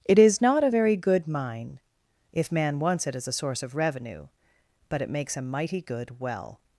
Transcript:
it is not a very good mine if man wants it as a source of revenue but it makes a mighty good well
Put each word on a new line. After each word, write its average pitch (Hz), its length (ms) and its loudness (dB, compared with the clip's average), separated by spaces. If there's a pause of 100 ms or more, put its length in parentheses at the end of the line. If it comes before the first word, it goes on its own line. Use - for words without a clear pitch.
it 196 120 6
is 214 240 8
not 277 220 4
a 269 80 2
very 220 260 2
good 180 320 0
mine 127 520 -8 (520)
if 165 200 -4
man 151 280 0
wants 165 280 0
it 135 80 -6
as 127 120 -8
a 127 40 -6
source 135 320 -6
of 127 120 -12
revenue 120 520 -4 (600)
but 143 140 -4
it - 80 -4
makes 147 260 -6
a 135 60 -8
mighty 151 400 -6
good 120 380 -10
well 120 400 -8 (180)